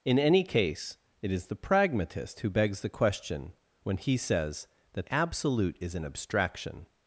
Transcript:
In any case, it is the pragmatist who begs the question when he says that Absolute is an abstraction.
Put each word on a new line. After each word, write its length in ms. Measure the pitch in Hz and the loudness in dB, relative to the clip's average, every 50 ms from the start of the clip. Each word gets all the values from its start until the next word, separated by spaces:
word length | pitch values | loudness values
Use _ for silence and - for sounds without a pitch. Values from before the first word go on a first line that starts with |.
| _ | _
In 140 | 135 123 | 4 4
any 260 | 135 143 156 175 190 180 | 6 6 6 6 6 4
case, 540 | - - 117 98 80 73 - - - - _ _ _ _ _ | 4 2 2 2 2 0 -4 -10 -12 -14 _ _ _ _ _
it 100 | - 98 | -2 0
is 160 | 95 90 - | 0 -2 -2
the 80 | - 110 | -6 -10
pragmatist 840 | - - - 196 196 202 185 139 104 85 - - - 64 - - - | -8 -2 2 4 4 4 2 2 0 -2 -2 -4 -8 -8 -8 -10 -6
who 100 | - 107 | -6 0
begs 320 | 90 110 107 104 98 - | 2 2 2 2 0 -4
the 80 | - 101 | -8 -8
question 640 | - - 120 104 98 - - - 87 71 67 82 - _ _ _ _ _ _ | 0 2 2 2 2 0 -6 -6 -6 -6 -6 -10 -14 _ _ _ _ _ _
when 140 | 104 98 | -4 -4
he 200 | 92 - 139 131 | -2 0 0 0
says 520 | 120 - - 110 85 78 76 73 - - _ _ _ _ _ - | 0 0 0 0 0 0 -2 -6 -8 -14 _ _ _ _ _ -10
that 140 | 98 90 - | -10 -6 -2
Absolute 680 | 127 147 170 165 - - - 151 127 113 98 87 - _ | -2 -2 -2 -2 -4 -4 -2 0 0 2 0 0 -2 _
is 120 | 90 87 87 | -10 -8 -6
an 120 | 87 80 | -6 -8
abstraction. 840 | 71 71 - - - - 104 92 90 - - - 82 80 65 82 _ _ _ _ | -8 -10 -12 -8 -2 0 0 0 0 -4 -8 -12 -12 -12 -12 -18 _ _ _ _